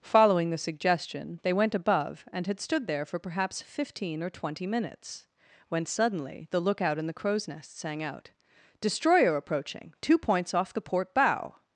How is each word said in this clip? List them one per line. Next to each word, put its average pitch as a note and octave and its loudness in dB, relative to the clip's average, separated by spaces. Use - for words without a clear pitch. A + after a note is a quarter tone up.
Following G3 6
the E3 -2
suggestion E3 -2
they F#3 2
went G#3 2
above E3+ 0
and F3+ -4
had G3 -4
stood D4+ -2
there D3 -4
for F3 -6
perhaps F#3+ -4
fifteen F3 -6
or F3 -4
twenty D#3+ -6
minutes - -6
when E3 -2
suddenly E3+ -2
the F3+ 0
lookout F3 0
in D#3+ -4
the D#3+ -6
crow's G#3 -2
nest D3+ -14
sang D#3 -6
out: C3+ -10
"Destroyer A3 4
approaching, - -6
two D#4+ 6
points F3+ 0
off F#3 0
the G#3+ -2
port - -4
bow." C4 2